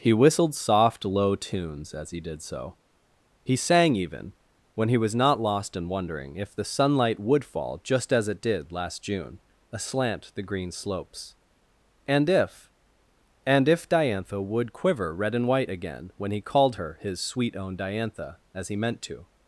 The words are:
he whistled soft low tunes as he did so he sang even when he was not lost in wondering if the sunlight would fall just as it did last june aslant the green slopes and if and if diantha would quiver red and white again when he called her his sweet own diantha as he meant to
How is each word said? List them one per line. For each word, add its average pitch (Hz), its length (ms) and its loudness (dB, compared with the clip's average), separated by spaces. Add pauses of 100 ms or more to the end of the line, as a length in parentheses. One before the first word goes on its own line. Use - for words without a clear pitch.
he 117 120 6
whistled 151 420 6
soft 110 500 4
low 98 300 2
tunes 82 580 -8
as 76 160 -10
he 85 100 -8
did 80 220 -10
so 65 320 -10 (720)
he 131 120 2
sang 170 400 4
even 80 380 -6 (400)
when 110 160 0
he 123 80 4
was 110 160 2
not 127 260 4
lost 101 360 -2
in 87 140 -4
wondering 80 480 -6
if 98 180 -10
the - 100 -4
sunlight 139 540 2
would 127 260 2
fall 69 380 -8
just 127 280 0
as 117 160 4
it 101 140 -4
did 85 300 -2
last 87 320 -8
june 87 380 -6 (300)
aslant 117 600 -4
the 117 80 -8
green 92 300 -4
slopes - 640 -8 (720)
and 143 240 4
if 143 400 0 (720)
and 135 240 6
if 165 180 2
diantha 104 540 0
would 110 320 -2
quiver 110 400 -2
red 104 220 -2
and 120 120 0
white 131 220 2
again 87 480 -10
when 101 140 -4
he 104 100 -4
called 135 360 2
her 82 260 -8
his 95 200 -4
sweet - 360 -2
own 95 180 -6
diantha 98 600 -6 (180)
as 95 140 -8
he 104 80 -4
meant 117 240 -4
to - 260 -14 (200)